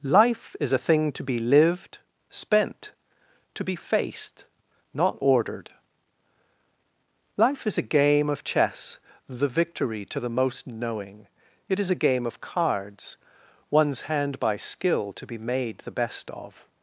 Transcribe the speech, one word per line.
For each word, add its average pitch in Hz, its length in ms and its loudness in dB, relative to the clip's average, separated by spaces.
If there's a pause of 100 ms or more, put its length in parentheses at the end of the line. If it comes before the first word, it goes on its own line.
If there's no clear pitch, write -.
Life 208 560 4
is 135 140 2
a 131 60 2
thing 156 320 2
to - 120 -10
be 127 140 -2
lived, 147 600 4 (280)
spent, - 640 -2 (640)
to - 100 -8
be 185 120 -2
faced, - 720 -6 (500)
not 170 240 0
ordered. 113 500 0 (1700)
Life 254 300 2
is - 100 0
a 156 60 -2
game 147 440 4
of 147 160 -4
chess, - 540 -2 (320)
the 131 180 -2
victory 123 580 -2
to - 140 -6
the 120 100 -4
most 127 360 -2
knowing; 110 600 -8 (420)
it 190 100 0
is 185 120 -2
a 175 40 2
game 131 300 0
of 117 160 -6
cards, 104 760 -4 (540)
one's 147 320 2
hand 143 380 -4
by 107 180 0
skill 113 580 -2
to - 100 -14
be 113 120 -10
made 120 440 -4
the 117 80 -10
best 117 400 -6
of. - 340 -14 (180)